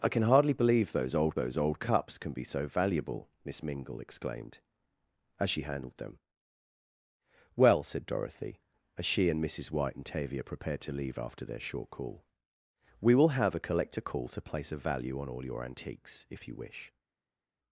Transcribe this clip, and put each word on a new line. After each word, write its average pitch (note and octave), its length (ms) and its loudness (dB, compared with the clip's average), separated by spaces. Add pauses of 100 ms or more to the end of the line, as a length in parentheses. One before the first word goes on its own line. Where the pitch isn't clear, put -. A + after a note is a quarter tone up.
"I A2+ 60 2
can A2+ 140 2
hardly C#3 300 6
believe A#2+ 400 4
those C2+ 200 0
old D#2 240 2
those B1+ 200 -2
old D2+ 240 0
cups - 380 0
can D#2 160 -6
be B1+ 100 -6
so C#2+ 240 -2
valuable," C#2+ 640 0 (160)
Miss - 160 -4
Mingle C2+ 380 -6
exclaimed, A1+ 600 -8 (800)
as G2 80 2
she D#2 140 -2
handled C#2 340 -8
them. G#1 220 -12 (1400)
"Well," A2 260 8
said - 240 -4
Dorothy, G#1+ 540 -6 (380)
as F2 80 -2
she F#2 240 4
and D#2+ 100 2
Missus D2+ 320 -2
White C#2+ 240 0
and C#2 80 -10
Tavia C2+ 400 -4
prepared - 380 -6
to D2+ 100 -6
leave C#2 260 -4
after A#1 280 -8
their A1+ 140 -6
short - 300 -6
call, A#1 360 -8 (760)
"we A#2+ 140 8
will D3+ 160 8
have A#2+ 240 2
a D#2+ 120 -4
collector - 360 0
call B1+ 260 -4
to - 140 -6
place - 280 -6
a D#2 60 -4
value C2+ 420 -2
on C#2 120 -6
all B1+ 160 -6
your A#1+ 180 -6
antiques, - 640 -8
if - 180 -12
you A#1 80 -10
wish. - 400 -12 (760)